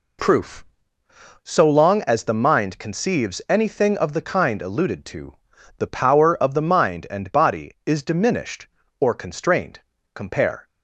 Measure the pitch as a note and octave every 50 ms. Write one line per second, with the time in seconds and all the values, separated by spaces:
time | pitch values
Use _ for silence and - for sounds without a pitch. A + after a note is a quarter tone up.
0 | _ _ _ _ - - F3 A2 F2 - - - - _ _ _ _ _ _ _
1 | _ _ _ _ - - - _ _ - - - D#3+ D#3 C#3+ D3 D3+ F3 G3+ G#3+
2 | - - A#2 A2+ - - A2 A2 A#2+ D3 D#3 B2 G#2 F#2+ - _ - A2 G2 -
3 | - F#3+ F#3+ D3 A#2 G2 F2+ - - - F3+ G#3 A3 G3 - - G#3 G#3 G#3 -
4 | D#3+ D#3 D3 E3 - - - F#3+ F3 C3+ A2 F2+ E2 F#2+ G2 C3+ F#3+ D3 F#2+ D2
5 | - - - E2 C#2+ C#2+ - _ _ _ _ _ - - - _ G#2+ - - -
6 | C3+ B2+ C#3+ D3+ D#3 E3 E3+ - A#2+ C3+ C3+ D3+ D3+ E3 F3+ F3+ C3+ G2 F2 E2+
7 | F2 - G2+ G2+ G2 F#2 - C#3+ D#3+ C#3 G2 D#2+ D2 C#2+ _ _ _ D3 D3+ D3+
8 | - - D#3+ E3+ G#3 A#3+ F3 F2+ - - - - - _ _ _ _ _ _ _
9 | C#3 B2 A2 - - F#2 - - - F3 F3+ C3+ D#2+ - - - _ _ _ _
10 | _ _ _ - G#2 G2 - C#3+ B2 F2 - - - _ _ _